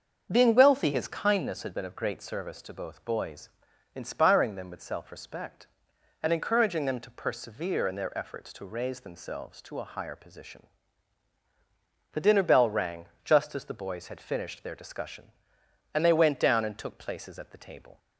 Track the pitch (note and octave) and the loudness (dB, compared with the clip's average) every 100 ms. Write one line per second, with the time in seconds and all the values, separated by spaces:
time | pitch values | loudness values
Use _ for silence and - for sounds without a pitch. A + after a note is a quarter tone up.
0 | _ _ _ F#3 B3 A3 C#4 C#4 D#3 C3 | _ _ _ 4 6 8 8 8 2 0
1 | - - G#3 G3+ B2 F#2 G#2 G2+ F#2 - | -4 -2 0 2 -2 -6 -6 -6 -6 -4
2 | A2 G2 - G#2 F2 E2 - F#2+ F2 D2+ | -4 -4 -6 -6 -6 -10 -14 -10 -10 -10
3 | - A2+ F2+ D2+ - _ _ _ _ C3 | -4 -2 -2 -8 -18 _ _ _ _ -12
4 | A#2+ - E3 G3 A#2+ F#2+ F#2 F2 - F#2 | -12 4 6 6 2 -4 -10 -14 -8 -8
5 | - F2 - E3+ F3 _ - _ _ _ | -8 -16 -12 -10 -10 _ -20 _ _ _
6 | _ _ D#3+ E3 - A#3 G#3+ E3 C#3 B2+ | _ _ -2 -2 0 0 2 0 -2 -4
7 | A#2+ - B2+ A2 - A2+ F3 D#3+ G2 F#2+ | -8 -6 -6 -6 -14 -8 -4 0 0 -2
8 | F#2+ - - - - - F#2+ A2+ B2+ B2 | -4 -6 -8 -12 -14 -14 -10 -6 -6 -6
9 | - F2 - D2 A1+ - - C#3+ G2+ - | -12 -12 -8 -8 -8 -16 -12 -10 -8 -8
10 | E2 D2 F2 E2+ C2+ - _ _ _ _ | -8 -10 -14 -18 -16 -18 _ _ _ _
11 | _ _ _ _ _ _ _ _ _ _ | _ _ _ _ _ _ _ _ _ _
12 | _ D3+ F3+ G#3+ E3 C#3 A#2 G#2 F2 E2+ | _ 0 4 4 6 6 6 2 -2 -6
13 | E2+ _ - D3+ - C#3 - A#2 F#2+ F2+ | -14 _ 4 4 4 -10 -8 -10 -8 -8
14 | - F#2+ - C3 F2+ - F2+ E2 F2+ - | -10 -16 -6 -4 -4 -8 -10 -12 -12 -10
15 | D#2 - - _ _ _ _ _ _ D#3 | -10 -10 -20 _ _ _ _ _ _ 2
16 | E3+ D#3+ D#3 C#3 D3 A#2 A2 G#2 B2 _ | 4 6 4 4 4 4 0 -6 -12 _
17 | - F2+ - F2 D#2 - - D2 - - | -8 -8 -10 -12 -14 -16 -16 -16 -18 -20
18 | _ | _